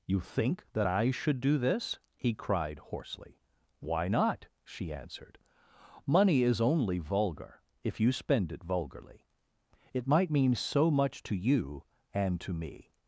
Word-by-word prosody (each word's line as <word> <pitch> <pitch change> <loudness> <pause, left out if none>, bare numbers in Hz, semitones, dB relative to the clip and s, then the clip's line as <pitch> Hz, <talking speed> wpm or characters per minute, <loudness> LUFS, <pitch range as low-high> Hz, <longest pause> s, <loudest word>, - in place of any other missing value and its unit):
"You 95 +1 +1
think 85 - -2
that 105 -2 +1
I 110 +8 +2
should 135 0 -1
do 140 +3 +3
this?" 130 - 0 0.2
he 120 -3 0
cried, 80 -9 -2
hoarsely. - - -11 0.4
"Why 80 +3 -2
not?" 100 - +1 0.2
she - - -8
answered. - - -12 0.7
"Money 170 -3 +5
is 120 -1 +3
only 115 - +2
vulgar 90 +1 -3 0.2
if - - -4
you 115 +4 +5
spend 115 - 0
it 85 - -11
vulgarly. 85 -5 -6 0.7
It 130 0 -3
might 160 +3 +4
mean 135 -4 +4
so 150 +7 +2
much 140 -1 +1
to 105 - -3
you 95 - 0 0.3
and 95 -3 -1
to 95 - -6
me." 80 -3 -8
110 Hz, 150 wpm, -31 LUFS, 90-135 Hz, 0.7 s, Money